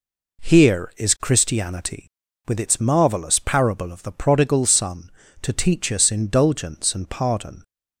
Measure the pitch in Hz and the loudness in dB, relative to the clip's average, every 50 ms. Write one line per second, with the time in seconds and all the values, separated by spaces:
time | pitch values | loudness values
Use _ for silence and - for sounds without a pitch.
0 | _ _ _ _ _ _ _ - - - 165 170 156 120 98 87 87 - _ - | _ _ _ _ _ _ _ -10 0 4 6 8 8 6 4 0 -4 -10 _ -6
1 | 113 104 - _ - - 131 - - - 127 110 95 87 92 87 - - - - | -2 -2 -2 _ 0 0 0 0 0 0 -4 -6 -6 -6 -10 -8 -10 -10 -10 -10
2 | _ _ _ _ _ _ _ _ _ - 117 104 107 - - - 110 117 143 165 | _ _ _ _ _ _ _ _ _ -6 -6 -6 -2 -4 -2 -2 0 0 2 4
3 | 170 135 107 92 80 78 - - - - - 139 131 117 98 - 90 87 87 - | 2 2 2 -2 -4 -4 -4 -4 -2 -2 0 2 0 0 0 -4 -8 -10 -10 -12
4 | - - - - - 143 143 139 143 123 143 135 127 - - - 110 92 87 87 | -14 -14 -12 -2 2 2 4 4 2 2 2 0 2 2 0 0 0 -4 -10 -12
5 | 87 - - _ _ _ _ - - - - - - 180 175 - - - 110 95 | -16 -20 -20 _ _ _ _ -8 -6 -6 -4 0 0 0 0 0 -4 -6 -2 0
6 | - - 110 104 110 101 101 131 143 156 143 - - 82 78 _ - - - 98 | 0 0 0 -2 -4 0 2 2 2 2 0 -2 -8 -12 -10 _ -6 -4 -4 -4
7 | 92 - - - 127 127 117 107 - - - 71 _ _ _ _ _ _ _ _ | -8 -10 -6 -4 -2 -2 -2 -4 -6 -12 -18 -18 _ _ _ _ _ _ _ _